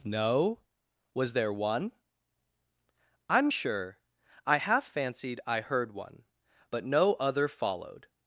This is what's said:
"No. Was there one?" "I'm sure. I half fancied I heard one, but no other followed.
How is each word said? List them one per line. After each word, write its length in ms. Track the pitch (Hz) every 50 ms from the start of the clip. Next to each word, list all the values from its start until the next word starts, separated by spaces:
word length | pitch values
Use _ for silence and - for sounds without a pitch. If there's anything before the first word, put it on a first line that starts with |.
| -
"No. 560 | 104 104 110 110 110 120 139 165 214 233 - _ _ _ _ _ _ _ _ _ _ _
Was 200 | 127 131 123 117
there 180 | 123 113 107
one?" 400 | 104 101 104 107 110 123 180 233 _ _ _ _ _ _ _ _ _ _ _ _ _ _ _ _ _ _ _ _ _ _ _ _ _ _ _ -
"I'm 200 | 185 247 285 294
sure. 500 | 277 - - 135 107 98 92 92 95 _ _ _ _ _ _ _ - - _
I 120 | 143 147 147
half 260 | - 196 220 269 -
fancied 560 | - - 151 135 127 123 - - 127 123 120 -
I 140 | 120 117 113
heard 320 | 110 - 143 123 120 110
one, 320 | 104 95 95 - - - _ _ _ _ _ _ _ _ _ _
but 120 | - 120 92
no 320 | 127 139 151 180 202 196
other 320 | - 135 139 131 139 143
followed. 600 | 139 - - 117 101 95 87 87 - - - - _ _ _ _